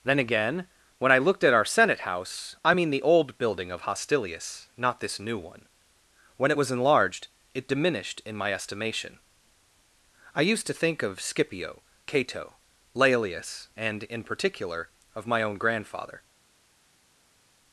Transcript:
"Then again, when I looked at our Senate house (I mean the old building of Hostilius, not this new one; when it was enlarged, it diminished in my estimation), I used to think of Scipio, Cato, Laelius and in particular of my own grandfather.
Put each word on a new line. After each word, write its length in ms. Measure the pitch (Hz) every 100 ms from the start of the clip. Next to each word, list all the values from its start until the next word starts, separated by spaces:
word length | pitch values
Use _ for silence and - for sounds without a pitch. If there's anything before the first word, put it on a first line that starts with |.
"Then 140 | 120 143
again, 500 | 120 113 110 170 180 _ _ _
when 140 | 127
I 80 | 131
looked 240 | 147 190
at 100 | 156
our 120 | 117
Senate 360 | 104 - 220 123
house 540 | - 90 92 - - -
(I 80 | -
mean 180 | 180 165
the 120 | 139
old 360 | 147 170 139 -
building 320 | 117 95 90
of 120 | 87
Hostilius, 880 | - 101 - 147 98 82 - - - -
not 220 | 123 117
this 200 | 101 -
new 180 | 104 113
one; 300 | 82 - _ _ _ _ _ _ _ -
when 120 | 135
it 80 | 147
was 140 | 127
enlarged, 600 | 123 131 139 95 - - _ _
it 120 | 131 -
diminished 540 | 135 175 117 - - -
in 100 | 107
my 160 | 101
estimation), 680 | 95 - 101 110 - - 92 _ _ _ _ _ _ _ _ _ _ -
I 80 | -
used 240 | 170 220 -
to 80 |
think 280 | 139 165 156
of 160 | 110 92
Scipio, 640 | - - - 95 78 - _ _
Cato, 520 | - 139 123 92 76 _ _ _ _
Laelius 720 | 120 135 123 104 82 - - -
and 280 | - 110 107
in 200 | 107 117
particular 680 | 101 110 196 - 95 85 82 _ _
of 120 | 110 107
my 140 | 117
own 160 | 107 101
grandfather. 680 | 113 113 101 90 - - _ _ _ _ _ _ _ _ _ _ _ _ _ _ _